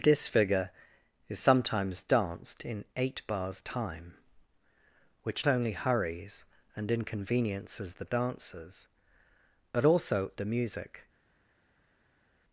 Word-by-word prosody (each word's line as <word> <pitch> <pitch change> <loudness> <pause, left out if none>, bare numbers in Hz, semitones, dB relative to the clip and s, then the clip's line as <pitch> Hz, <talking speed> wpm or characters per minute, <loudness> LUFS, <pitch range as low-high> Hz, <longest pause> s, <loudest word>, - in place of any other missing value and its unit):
This 150 -1 +7
figure 95 -3 +3 0.6
is - - -1
sometimes 105 -8 +4
danced 100 -10 +1
in 105 -3 -6
eight 130 +1 -1
bars 95 -2 -3
time, 85 +1 -6 1.1
which - - -3
only 125 -5 +4
hurries 100 -5 -1 0.3
and 105 -1 -5
inconveniences 105 -4 -1
the - - -9
dancers, 120 -8 -3 0.9
but 120 - +1
also 145 - +4
the 100 - -3
music. 115 +1 -3
105 Hz, 95 wpm, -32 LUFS, 95-120 Hz, 1.1 s, This